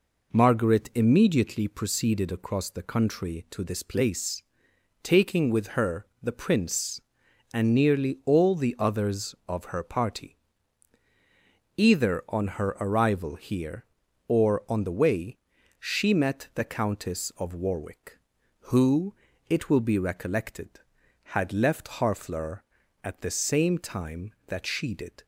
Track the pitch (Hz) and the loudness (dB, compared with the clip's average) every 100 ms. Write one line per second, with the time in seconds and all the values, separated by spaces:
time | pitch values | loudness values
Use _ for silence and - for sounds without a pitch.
0 | _ _ _ 113 123 113 113 110 - 120 | _ _ _ 4 4 4 4 4 2 2
1 | 113 156 220 151 104 - 104 - 104 - | 6 6 6 4 0 -2 -6 -4 -6 -2
2 | 120 101 92 90 - 98 - - - 117 | 0 0 -2 -4 -4 -4 -4 -10 -4 0
3 | 110 - 87 82 - - 92 90 - - | 0 0 -8 -8 -12 -10 -8 -8 -4 0
4 | 123 87 - - _ _ _ _ _ _ | 0 -2 -6 -8 _ _ _ _ _ _
5 | - 175 - 180 139 113 104 - 104 85 | 2 2 4 0 2 0 0 -2 -2 -2
6 | - _ 120 - - 143 85 - - - | -10 _ -10 -8 0 0 0 -4 -6 -10
7 | _ _ _ _ _ 117 113 120 147 143 | _ _ _ _ _ 0 2 4 4 2
8 | 135 135 - 151 185 180 127 - 107 107 | 0 -2 2 4 4 2 -2 0 -2 0
9 | 104 98 - - - 90 - 87 - - | -2 -2 -8 -14 -8 -8 -6 -8 -4 -2
10 | 113 - - _ _ _ _ _ _ _ | -2 -4 -18 _ _ _ _ _ _ _
11 | _ _ _ _ _ _ _ - 220 185 | _ _ _ _ _ _ _ 2 4 6
12 | 110 85 - 110 101 - 98 - 104 110 | 2 0 -2 -2 -2 -2 -4 -2 -2 2
13 | 113 95 82 73 - 98 78 107 _ _ | 2 0 -4 -10 -8 -6 -6 -10 _ _
14 | _ _ - 117 107 104 - 110 95 90 | _ _ 0 2 4 2 -2 -4 -2 0
15 | 160 95 90 - _ _ _ _ - - | 2 0 -6 -14 _ _ _ _ -6 0
16 | 208 190 135 - - - 113 - 107 101 | 2 4 2 -2 -10 -8 -6 -2 -2 -2
17 | - 90 - - 87 87 92 87 76 - | -6 -8 -10 -8 -8 -4 -4 -4 -8 -16
18 | - _ _ _ _ _ - 123 131 143 | -20 _ _ _ _ _ 0 2 4 2
19 | 190 _ _ _ _ 165 - 143 113 104 | -2 _ _ _ _ -4 2 2 4 0
20 | 92 87 92 107 - - - _ _ _ | 0 -4 -4 -4 -4 -14 -16 _ _ _
21 | _ _ - 104 92 98 127 160 - - | _ _ -6 -4 -2 2 2 0 -10 -2
22 | 117 101 - 82 80 98 _ _ _ _ | -2 -2 -6 -6 -6 -10 _ _ _ _
23 | 98 - 90 - - 143 170 170 - 98 | -12 -8 -8 -4 0 2 2 0 -4 -8
24 | 78 85 101 _ _ 92 - - 135 92 | -8 -10 -12 _ _ -8 -6 -6 -6 -6
25 | 87 - | -10 -14